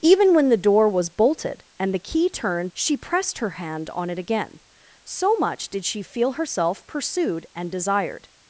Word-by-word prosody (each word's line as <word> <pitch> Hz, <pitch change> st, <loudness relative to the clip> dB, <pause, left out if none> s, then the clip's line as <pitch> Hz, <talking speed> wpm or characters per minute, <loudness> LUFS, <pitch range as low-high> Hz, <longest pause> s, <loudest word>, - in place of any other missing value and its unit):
Even 380 Hz, +3 st, +8 dB
when 300 Hz, -5 st, +6 dB
the 230 Hz, -, +6 dB
door 210 Hz, +2 st, +5 dB
was 180 Hz, -4 st, 0 dB
bolted 260 Hz, -, 0 dB, 0.2 s
and 190 Hz, 0 st, -1 dB
the 190 Hz, -, -1 dB
key 320 Hz, -, +1 dB
turned 180 Hz, -, -3 dB
she 295 Hz, -, +1 dB
pressed 370 Hz, +4 st, -2 dB
her 220 Hz, -5 st, -2 dB
hand 160 Hz, -3 st, -8 dB
on 175 Hz, 0 st, -5 dB
it 175 Hz, +1 st, -6 dB
again, 215 Hz, +4 st, -4 dB, 0.4 s
so 390 Hz, +4 st, +1 dB
much -, -, -2 dB
did 195 Hz, -2 st, -6 dB
she 210 Hz, +1 st, -1 dB
feel 240 Hz, +6 st, -1 dB
herself 200 Hz, -, -2 dB
pursued 295 Hz, -, -3 dB
and 175 Hz, 0 st, -7 dB
desired. 200 Hz, +2 st, -2 dB
210 Hz, 185 wpm, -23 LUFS, -, 0.4 s, Even